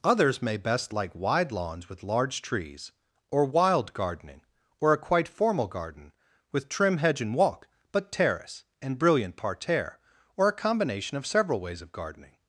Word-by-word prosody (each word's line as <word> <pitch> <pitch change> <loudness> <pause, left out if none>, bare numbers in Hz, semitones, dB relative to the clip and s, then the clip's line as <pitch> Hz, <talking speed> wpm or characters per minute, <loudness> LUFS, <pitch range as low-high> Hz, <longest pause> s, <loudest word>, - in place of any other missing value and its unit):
Others 135 - +4
may 110 -3 -1
best 115 +2 -2
like 100 -4 -3
wide 155 - +1
lawns 85 +1 -7
with 95 -1 -14
large 125 +6 0
trees, 75 - -7 0.4
or 145 +1 +4
wild 170 +5 +3
gardening, 80 -6 -7 0.4
or 155 0 +6
a - - 0
quite 170 +2 +2
formal 190 - +1
garden, 80 -4 -11 0.4
with 140 -1 -3
trim 195 -3 +3
hedge 155 -3 +2
and 115 -1 -3
walk, 195 +5 +2 0.2
but 200 0 -1
terrace, - - -1 0.2
and 135 -1 -5
brilliant 140 - +3
parterre, - - -3 0.4
or 195 +2 +5
a 210 - +2
combination 200 - -1
of 135 - -8
several 210 - +2
ways 90 -1 -9
of 85 0 -18
gardening. - - -12
130 Hz, 170 wpm, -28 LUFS, -, 0.4 s, or